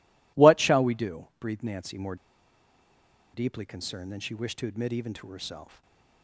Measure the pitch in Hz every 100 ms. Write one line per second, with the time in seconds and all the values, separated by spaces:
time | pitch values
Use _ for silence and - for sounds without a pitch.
0 | _ _ _ - 147 165 - 139 127 113
1 | 107 82 95 _ 117 107 117 95 - 98
2 | 98 90 _ _ _ _ _ _ _ _
3 | _ _ _ - 123 - 98 95 - 98
4 | 92 101 - 110 117 - 117 101 120 120
5 | 117 101 95 95 - 80 80 - _ _
6 | _ _